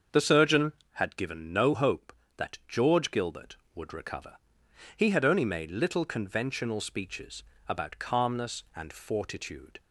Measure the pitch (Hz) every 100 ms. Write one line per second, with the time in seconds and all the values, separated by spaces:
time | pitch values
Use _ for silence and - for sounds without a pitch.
0 | _ 151 - 151 156 151 151 - _ -
1 | 92 - 87 82 80 92 127 139 135 85
2 | - - _ - - - _ - 135 170
3 | - 110 87 76 65 - _ 87 78 80
4 | - 71 - - _ _ _ - - -
5 | 208 180 135 196 117 85 80 95 - 175
6 | 160 120 98 110 131 - 117 107 - 107
7 | 95 - - - - _ - 92 78 -
8 | - 123 123 120 120 - - - 80 -
9 | - 107 92 - - 73 78 - _